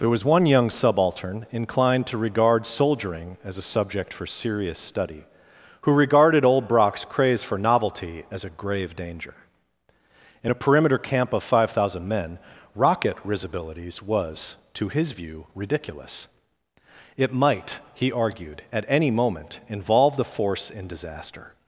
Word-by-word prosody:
There 115 +1 +3
was 115 - -7
one 165 +4 +5
young 125 -5 +5
subaltern, 100 -1 0
inclined 125 +2 +1
to 120 - -4
regard 115 +1 +2
soldiering 100 - -2
as 95 -1 -9
a 90 - -5
subject 100 -1 -3
for - - -10
serious 105 -8 -5
study, 75 -3 -6 0.6
who 150 - +2
regarded 145 +1 +6
Old 130 -2 +4
Brock's 115 -2 +3
craze 130 -5 +1
for 100 - -4
novelty 100 -6 0
as 95 - -8
a 95 - -9
grave 95 0 -6
danger. 85 -2 -11 1.1
In 115 - 0
a 125 - +2
perimeter 145 0 +4
camp 125 -2 -1
of - - 0
five 115 -1 +3
thousand 95 -3 -2
men, 90 -5 -4 0.4
rocket - - +2
risibilities 85 -4 -7
was, 95 -7 -3 0.2
to 105 - -3
his 155 +6 -1
view, 80 - -14
ridiculous. 145 +10 -6 0.9
It 130 -1 0
might, 130 -5 +1
he 130 - -1
argued, 100 - -4
at 110 -3 -3
any 145 0 +3
moment 110 -9 -2
involve 110 +7 +3
the 130 - 0
force 100 -4 -4
in 100 -4 -13
disaster. 80 -3 -12
110 Hz, 145 wpm, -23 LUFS, 90-130 Hz, 1.1 s, regarded